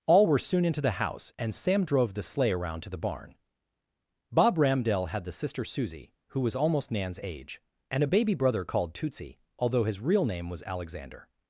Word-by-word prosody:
All 185 +6 +8
were 145 -4 +4
soon 180 +4 +1
into 160 -3 0
the 135 -3 +2
house 95 - -1
and 115 -2 -3
Sam 190 - +3
drove 130 - +2
the 105 0 -5
sleigh 130 -6 +3
around 90 -3 -4
to - - -10
the - - -8
barn. - - -6 1.0
Bob 235 -7 +5
Ramdell 120 - +2
had 95 +2 -5
the 90 - -7
sister - - -1
Susie, - - -5
who 135 - -4
was 120 -2 0
almost 150 -1 +1
Nan's 95 -5 -3
age, 80 -9 -10 0.3
and 135 +3 +1
a - - +4
baby 205 +7 +3
brother 130 - +1
called 85 -2 -2
Tootsie, 150 - -5 0.2
although 125 -1 +2
his 105 -2 -3
real 185 - +2
name 85 -5 -4
was 85 -4 -7
Alexander. 90 -6 -9
120 Hz, 200 wpm, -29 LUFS, 90-150 Hz, 1.0 s, All